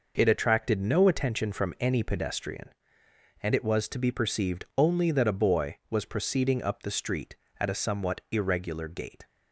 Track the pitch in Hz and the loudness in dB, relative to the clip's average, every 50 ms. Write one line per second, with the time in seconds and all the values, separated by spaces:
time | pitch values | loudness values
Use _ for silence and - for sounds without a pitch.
0 | _ _ _ - 117 113 107 - - 120 113 110 - - 110 98 98 104 135 175 | _ _ _ 2 4 4 4 2 2 2 2 2 2 0 0 0 2 2 4 6
1 | 196 196 165 - - 127 113 - 113 107 98 - 101 90 - _ 120 127 131 120 | 6 6 4 4 0 0 0 -2 -2 -4 -2 -2 -2 -2 -2 _ 0 0 2 0
2 | 107 - 101 85 80 65 - - - - - - - - _ _ _ _ _ _ | 0 0 -2 -2 -2 -4 -4 -6 -8 -8 -10 -10 -12 -16 _ _ _ _ _ _
3 | _ _ _ _ _ _ _ _ - 107 120 113 - 110 110 110 107 - - 127 | _ _ _ _ _ _ _ _ -2 0 0 0 2 2 0 0 0 -2 -4 -2
4 | 123 123 - - 117 110 - - 101 90 90 87 - _ _ - 147 165 175 175 | -2 -2 0 0 -2 -2 0 -2 0 -2 -2 -4 -8 _ _ 2 2 4 4 2
5 | 175 170 151 139 120 110 98 98 110 98 90 80 73 73 76 _ _ _ 110 107 | 0 2 2 2 2 0 2 2 4 4 4 2 2 -2 -6 _ _ _ -4 -4
6 | - _ - 107 - - - 135 127 131 131 127 - 101 - _ - 104 - - | -4 _ -6 -6 -6 -2 0 0 2 2 0 0 -2 -4 -4 _ -8 -6 -6 -6
7 | - - 98 78 - _ - _ _ _ _ _ 104 95 98 - - 113 104 101 | -4 -4 -4 -4 -6 _ -16 _ _ _ _ _ -4 -4 -2 -4 -2 -4 -4 -2
8 | 95 90 92 - _ _ - 107 98 92 92 90 90 85 80 80 82 80 87 - | -2 -4 -4 -4 _ _ -2 -2 0 0 0 0 -2 -6 -6 -6 -6 -8 -8 -8
9 | 67 - - _ - _ _ _ _ _ | -10 -10 -12 _ -20 _ _ _ _ _